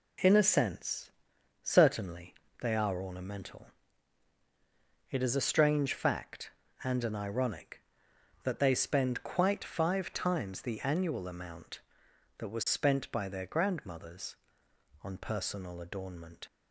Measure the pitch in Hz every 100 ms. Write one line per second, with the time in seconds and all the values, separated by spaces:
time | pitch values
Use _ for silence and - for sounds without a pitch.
0 | _ - 185 208 - - 110 - - -
1 | - _ _ _ _ _ - - 147 -
2 | 95 85 87 _ _ _ 120 110 107 90
3 | 95 90 92 101 - - - _ _ _
4 | _ _ _ _ _ _ _ _ _ _
5 | _ 131 127 135 - - 151 151 139 -
6 | 143 82 - - - _ _ _ 135 127
7 | 117 107 101 110 127 85 - - _ _
8 | _ _ _ _ 127 123 139 131 - 143
9 | 131 120 - - 190 202 - - 165 190
10 | 175 - 180 175 101 95 - 110 135 165
11 | 180 120 90 87 90 85 - - _ _
12 | _ _ _ - 110 113 - - 143 135
13 | - 117 98 92 92 160 196 175 - 82
14 | 82 90 - - _ _ _ _ _ -
15 | 98 95 - 107 - 101 90 87 87 98
16 | 95 87 82 82 - _ _